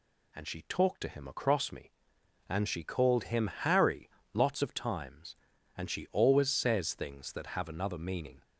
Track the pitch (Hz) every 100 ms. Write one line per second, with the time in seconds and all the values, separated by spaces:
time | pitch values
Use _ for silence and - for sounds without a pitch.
0 | _ _ _ - 80 82 - - 185 -
1 | 80 - 69 - - 143 - 69 - _
2 | _ _ _ _ - 98 104 - - -
3 | 127 123 - 120 107 - 147 190 139 71
4 | - _ _ 104 135 - 143 - 123 90
5 | 69 73 80 - _ _ _ - 90 -
6 | 80 95 123 139 139 - 123 110 82 -
7 | 76 69 69 - 78 92 92 80 95 85
8 | 87 92 73 65 _